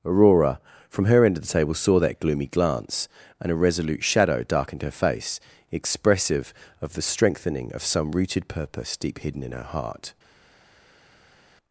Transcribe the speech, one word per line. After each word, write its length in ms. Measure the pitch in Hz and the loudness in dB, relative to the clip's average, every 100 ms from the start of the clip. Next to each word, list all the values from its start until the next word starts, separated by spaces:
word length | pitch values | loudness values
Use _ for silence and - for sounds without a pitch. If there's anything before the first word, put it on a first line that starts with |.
Aurora, 560 | 82 95 104 90 71 65 _ - _ | 0 6 8 8 4 0 _ -20 _
from 160 | - | -2
her 180 | 98 120 | 4 6
end 140 | 113 85 | 6 2
of 60 | |
the 100 | - | -2
table, 200 | 85 76 | 0 0
saw 260 | 80 - 92 | 0 2 4
that 200 | 80 - | 2 0
gloomy 280 | 80 73 69 | -2 -2 -2
glance, 600 | 85 85 62 - - - _ - _ | 0 0 -2 -6 -10 -10 _ -20 _
and 120 | 85 | -4
a 40 | |
resolute 480 | 82 87 85 78 76 | 2 2 2 -2 -2
shadow 400 | - 113 92 65 | 0 2 2 0
darkened 380 | 60 78 67 71 | -2 -2 -2 -8
her 100 | 71 | -10
face, 480 | - 87 57 - - _ _ _ | -2 -2 -2 -8 -12 _ _ _
expressive 840 | 82 - - 107 95 - 73 69 - - _ | -8 -6 0 2 2 2 -2 -4 -20 -20 _
of 120 | 76 | -10
the 80 | - | -8
strengthening 720 | - - 110 80 87 69 58 | -8 2 0 2 -6 -6 -8
of 100 | 55 | -8
some 300 | - 87 78 | -4 -2 -2
rooted 360 | 85 92 95 - | -2 -2 -4 -6
purpose 480 | 85 73 - 60 - | -10 -8 -10 -10 -6
deep 240 | 76 - | -8 -6
hidden 240 | 76 69 | -10 -8
in 80 | 64 | -10
her 140 | 62 58 | -12 -8
heart. 480 | 80 57 50 - _ _ _ _ _ _ _ _ _ _ _ _ _ _ _ _ | -8 -8 -10 -18 _ _ _ _ _ _ _ _ _ _ _ _ _ _ _ _